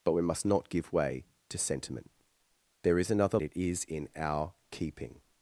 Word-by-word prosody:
But - - +4
we 85 - +4
must 85 +2 0
not 100 -1 +3
give 85 -3 -2
way 65 0 +1 0.2
to - - -6
sentiment. - - -2 0.7
There 85 - +5
is 90 +5 +2
another 100 -3 +5
it 75 +2 -5
is 90 -1 0
in 75 -3 -7
our 75 -1 -2 0.2
keeping." - - -7
85 Hz, 175 wpm, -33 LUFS, 75-90 Hz, 0.7 s, There